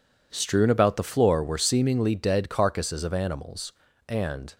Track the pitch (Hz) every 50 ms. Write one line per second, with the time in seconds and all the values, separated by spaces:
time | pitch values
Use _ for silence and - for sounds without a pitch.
0 | _ _ _ _ _ _ - - - - - 101 107 117 117 107 104 104 - -
1 | - - - 135 123 101 82 80 76 71 78 78 - - 123 123 127 135 127 123
2 | 113 107 110 98 - 101 95 101 98 - - - 101 98 - 87 82 - 82 76
3 | 82 82 90 92 95 92 78 69 - - - - - - _ _ _ _ _ _
4 | _ - 117 110 98 78 71 67 69 - -